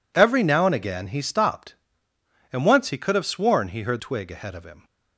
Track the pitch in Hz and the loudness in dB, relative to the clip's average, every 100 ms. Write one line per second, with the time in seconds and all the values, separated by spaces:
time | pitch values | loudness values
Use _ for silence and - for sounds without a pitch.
0 | _ 165 220 262 180 147 185 135 98 90 | _ 4 6 6 2 4 2 0 -4 -6
1 | 95 139 135 - 214 - - _ _ _ | -6 -8 -4 0 0 -2 -18 _ _ _
2 | _ _ _ _ _ 127 160 269 - 135 | _ _ _ _ _ 0 4 4 2 -6
3 | - 196 - - 214 180 95 107 107 120 | -2 -2 -4 -2 0 0 0 -6 -6 -6
4 | - 120 87 87 104 87 85 87 _ _ | -6 -8 -8 -12 -12 -12 -16 -20 _ _
5 | _ | _